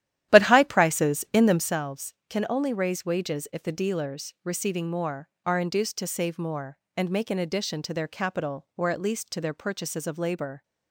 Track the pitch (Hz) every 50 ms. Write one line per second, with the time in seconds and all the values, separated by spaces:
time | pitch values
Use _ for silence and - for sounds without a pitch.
0 | _ _ _ _ _ _ - 208 196 - 233 262 285 - - 196 170 160 - -
1 | 160 147 147 - - _ - 220 233 220 180 165 - - 180 156 147 139 139 143
2 | - - _ _ _ _ - 214 208 - 233 269 285 277 240 196 185 185 180 -
3 | - 175 170 185 185 - 156 147 147 - - 160 _ 170 156 160 190 196 190 165
4 | 147 139 139 147 - - _ _ _ 180 175 - - 202 175 180 165 165 170 175
5 | 170 156 139 139 147 _ _ _ _ 175 180 180 175 175 - 196 220 - - -
6 | 185 175 - - 175 170 160 - 170 160 156 147 139 135 143 _ _ _ _ -
7 | 185 170 185 202 226 - 202 190 180 160 185 202 202 - - 151 - - 160 165
8 | 156 156 - - 196 185 _ 185 160 143 139 135 _ _ _ - 175 175 175 -
9 | 180 208 226 220 - _ - 175 160 156 151 - - 202 190 - - - - 160
10 | 151 175 156 170 170 170 180 165 147 139 135 147 _ _ _ _ _ _